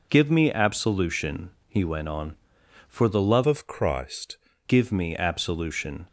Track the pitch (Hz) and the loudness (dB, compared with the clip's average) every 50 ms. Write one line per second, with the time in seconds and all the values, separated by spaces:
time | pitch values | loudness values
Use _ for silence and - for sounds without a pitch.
0 | _ _ - 147 151 143 165 160 156 143 - 110 104 107 107 - - 113 104 95 | _ _ 4 4 4 6 4 4 4 2 2 2 2 2 0 0 0 0 2 2
1 | 90 85 - - - 78 76 85 87 87 _ _ _ _ - 110 92 82 80 78 | 0 -2 -2 -4 -6 -6 -6 -6 -10 -12 _ _ _ _ -2 0 0 0 -2 -4
2 | 78 78 76 78 78 80 80 _ _ _ _ _ _ _ _ - - _ _ - | -4 -6 -6 -6 -6 -8 -10 _ _ _ _ _ _ _ _ -20 -20 _ _ 0
3 | 120 110 92 104 98 101 113 123 127 147 147 - - - - - 113 85 69 65 | 0 2 4 2 4 4 4 4 4 2 -2 -2 -6 -16 -6 -2 -2 0 0 -2
4 | 65 - - - - - - _ _ _ _ _ _ - 127 127 117 123 110 92 | -6 -10 -12 -14 -14 -16 -18 _ _ _ _ _ _ 2 2 2 4 2 -2 -2
5 | 87 82 82 - 90 85 82 - - - 87 82 82 80 76 - - 76 69 67 | -2 -2 -4 -2 -2 -2 -2 -2 -4 -4 -4 -4 -4 -4 -6 -6 -8 -8 -10 -10
6 | 87 _ | -12 _